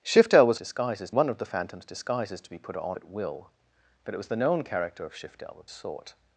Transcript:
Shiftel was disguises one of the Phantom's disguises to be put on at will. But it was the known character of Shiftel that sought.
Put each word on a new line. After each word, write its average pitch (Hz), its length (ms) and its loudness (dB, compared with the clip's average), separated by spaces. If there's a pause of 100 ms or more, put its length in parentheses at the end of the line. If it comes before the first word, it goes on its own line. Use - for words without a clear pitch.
Shiftel 196 420 8
was 117 140 2
disguises 104 560 -6
one 139 180 2
of 104 80 -4
the 107 80 -6
Phantom's 90 400 -6
disguises 107 560 -6
to - 80 -20
be 85 80 -14
put - 180 -12
on 87 220 -6
at - 140 -14
will. 92 400 -8 (560)
But 107 80 -8
it - 40 -6
was 101 100 -10
the 117 80 -4
known 147 280 0
character 87 420 -4
of 78 80 -14
Shiftel - 440 -16
that - 100 -20
sought. - 460 -12 (220)